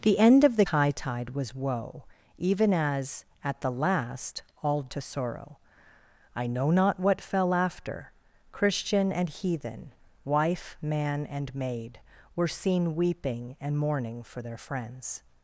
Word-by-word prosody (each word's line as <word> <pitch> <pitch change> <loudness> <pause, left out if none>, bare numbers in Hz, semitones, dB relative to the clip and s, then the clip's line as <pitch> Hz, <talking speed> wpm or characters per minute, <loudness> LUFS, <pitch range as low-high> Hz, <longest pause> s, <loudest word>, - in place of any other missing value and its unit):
The 210 -1 +5
end 240 +6 +10
of 250 -6 +7
the 205 - +7
hightide 135 -5 0
was 135 -3 -4
woe, 130 -3 -5 0.3
even 195 +4 +3
as, 145 -5 0 0.2
at 140 -1 -3
the 130 - -1
last, 135 -2 -1 0.2
all 145 -2 0
to 140 - -6
sorrow. 140 +2 -6 0.8
I 120 0 -2
know 125 +5 +1
not 190 +2 +4
what 195 +1 +3
fell 185 -2 +1
after. 180 0 -2 0.4
Christian 200 -1 +2
and 180 -2 -1
heathen, 150 - -5 0.3
wife, 155 +5 0
man, 150 -1 -2
and 140 -2 -6
maid, 120 -4 -6 0.4
were 175 0 +2
seen 175 -2 +1
weeping 135 -8 -2
and 145 0 -2
mourning 130 -6 -2
for 125 - -11
their 120 -1 -9
friends. 125 -2 -7
145 Hz, 140 wpm, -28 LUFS, 130-180 Hz, 0.8 s, end